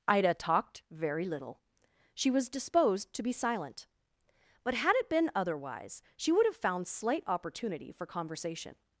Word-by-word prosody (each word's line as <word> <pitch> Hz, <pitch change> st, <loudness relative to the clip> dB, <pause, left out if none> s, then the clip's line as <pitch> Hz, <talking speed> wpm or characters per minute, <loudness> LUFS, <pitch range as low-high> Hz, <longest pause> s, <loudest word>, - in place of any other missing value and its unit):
Ida 200 Hz, -4 st, +6 dB
talked 165 Hz, +1 st, 0 dB
very 160 Hz, +1 st, -3 dB
little. 150 Hz, -7 st, -7 dB, 0.5 s
She 270 Hz, -, +2 dB
was 265 Hz, -2 st, +2 dB
disposed 265 Hz, -, +2 dB
to 250 Hz, -, -5 dB
be 250 Hz, -, 0 dB
silent; 235 Hz, -1 st, -2 dB, 0.8 s
but 255 Hz, -, 0 dB
had 335 Hz, +10 st, +4 dB
it -, -, +1 dB
been 325 Hz, 0 st, +3 dB
otherwise 160 Hz, -8 st, -4 dB, 0.2 s
she 320 Hz, -, +1 dB
would 440 Hz, +7 st, +7 dB
have 430 Hz, -, -2 dB
found 180 Hz, -1 st, -1 dB
slight 245 Hz, -, +1 dB
opportunity 180 Hz, +5 st, -4 dB
for 180 Hz, -, -10 dB
conversation. 165 Hz, -1 st, -6 dB
200 Hz, 155 wpm, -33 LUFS, 170-270 Hz, 0.8 s, would